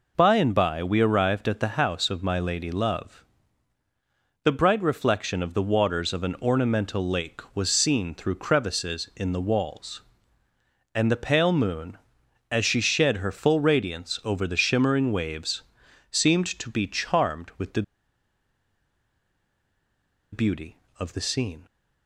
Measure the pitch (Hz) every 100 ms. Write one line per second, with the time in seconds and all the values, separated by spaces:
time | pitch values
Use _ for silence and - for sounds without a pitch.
0 | _ - 180 226 143 101 87 80 90 107
1 | 110 107 92 101 - 101 107 127 117 85
2 | - 92 92 90 90 87 85 87 113 87
3 | - - _ _ _ _ _ _ _ _
4 | _ _ _ _ 156 139 175 220 175 -
5 | 127 104 - 92 87 90 98 104 101 87
6 | 85 90 90 87 123 131 120 110 98 104
7 | 90 90 82 - - - 95 - - 135
8 | 87 80 - 90 - 151 107 - 87 85
9 | - - 95 90 95 110 82 - - -
10 | _ _ _ _ _ _ _ _ _ 110
11 | 113 117 - 147 175 170 104 80 85 98
12 | _ _ _ _ _ 117 110 123 107 -
13 | 147 101 98 - 151 156 147 143 - 85
14 | 90 - 110 98 92 87 - 127 135 135
15 | 135 101 80 78 - - _ _ _ -
16 | _ - 156 175 180 - 120 110 98 -
17 | - 170 107 78 85 - 98 113 104 _
18 | _ _ _ _ _ _ _ _ _ _
19 | _ _ _ _ _ _ _ _ _ _
20 | _ _ _ 104 110 80 80 _ _ _
21 | 90 95 - - 117 80 85 _ _ _